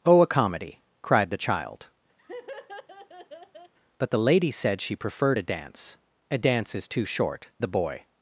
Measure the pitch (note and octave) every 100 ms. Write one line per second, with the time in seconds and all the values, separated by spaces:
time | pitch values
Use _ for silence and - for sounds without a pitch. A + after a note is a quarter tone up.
0 | - F3 E3+ C#3+ G#2 E2 F#2 - _ _
1 | - A#2+ F#2+ G2 - F2+ A#1+ G1+ - _
2 | _ _ _ B4 B4 C#5 - G4+ - F#4+
3 | G4+ - - D#4+ F4 D#4+ F4 _ _ _
4 | C3 A2+ A#2 F3+ E3+ - A2+ G2 - G#2
5 | G#2+ - C#3 A#2+ E2+ F2 D2 - - -
6 | _ _ _ C3 C3+ A#2+ G#2+ G#2 - -
7 | G2+ - F2+ C#2+ - _ A2 F#2+ E2 B1+
8 | _ _